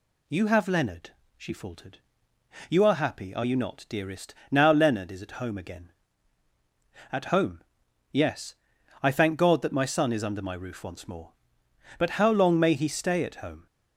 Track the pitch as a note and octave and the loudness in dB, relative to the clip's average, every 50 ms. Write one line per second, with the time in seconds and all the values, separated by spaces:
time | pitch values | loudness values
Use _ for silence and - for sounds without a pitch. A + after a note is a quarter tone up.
0 | _ _ _ _ _ _ C#3 F3+ A3 G#3 A3+ G#3+ - F#3 F#3 E3+ C#3+ G#2 E2+ E2 | _ _ _ _ _ _ -2 -2 2 2 2 2 2 0 0 0 0 -2 -6 -10
1 | - - _ _ _ _ _ _ - - A2+ - - - E2+ - - - - _ | -16 -20 _ _ _ _ _ _ -12 -12 -12 -10 -12 -14 -14 -14 -20 -20 -20 _
2 | _ _ _ _ _ _ _ _ _ _ _ - - - D#3 F3+ G#3 G#3+ F#3 C#3 | _ _ _ _ _ _ _ _ _ _ _ -20 -8 0 2 4 4 4 4 2
3 | D3+ B2+ - - G2+ F#2 G2 A2+ A#2 B2 B2+ C3 A#2 F#2 - - - _ - G#2 | -2 -4 -4 -8 -14 -8 -6 -4 -2 0 0 0 -2 -4 -6 -14 -14 _ -8 -6
4 | F#2+ F#2+ F#2+ - - - - _ - _ C#3 C#3+ D3 D#3 D#3 D3+ D#3 D#3 B2 G2+ | -6 -8 -10 -12 -16 -20 -20 _ -8 _ 4 6 6 6 6 6 4 4 2 0
5 | F#2 F2 F#2+ F#2 G#2 - - - B2+ A#2 G#2 F#2+ F2 - F2 F2 F2 E2+ _ _ | -4 -10 -12 -14 -14 -14 -10 -8 -8 -6 -8 -8 -10 -12 -14 -16 -16 -20 _ _
6 | _ _ _ _ _ _ _ _ _ _ _ _ _ _ _ _ _ _ _ - | _ _ _ _ _ _ _ _ _ _ _ _ _ _ _ _ _ _ _ -20
7 | - _ - C3+ - - - F#3+ F#3 G2+ F2 - _ _ _ _ _ _ _ _ | -14 _ -8 -8 -4 0 0 0 0 0 -4 -12 _ _ _ _ _ _ _ _
8 | _ _ - C3 D3+ C3 - - - - - _ _ _ _ _ _ _ _ - | _ _ 0 0 0 0 -2 -8 -16 -16 -18 _ _ _ _ _ _ _ _ 0
9 | - C#3 C3+ - D#3+ D#3+ D#3+ C#3+ F3 F3 E3 D3+ - D3+ C#3+ C#3 C3+ B2+ - - | 0 0 4 4 2 2 4 4 4 4 4 4 2 -2 -2 -2 -2 -2 -2 -2
10 | D3+ B2 A#2 G#2+ A2 G#2 G2+ G#2 G2 F#2 F#2 F2 F#2 F#2 F2 - - F#2+ F2 - | 0 0 0 -2 -4 -4 -6 -6 -8 -8 -8 -8 -10 -12 -12 -12 -12 -14 -14 -14
11 | - - F#2 E2 E2 - _ _ _ _ _ _ _ _ _ _ _ - - - | -14 -14 -14 -14 -14 -18 _ _ _ _ _ _ _ _ _ _ _ -20 -4 -4
12 | E3+ E3+ - - G3+ A3+ A3 G3+ F#3 F3+ F3 E3 E3 E3 D#3+ C#3 D#3 D3 - - | -2 -2 0 2 2 4 6 6 6 6 6 4 4 4 2 2 -2 -4 -4 -4
13 | - F#3 F3+ F3 C#3 F2 - - - F2 D#2+ D#2 _ _ _ _ _ _ _ | -4 -2 -2 -2 -4 -6 -8 -12 -12 -12 -14 -14 _ _ _ _ _ _ _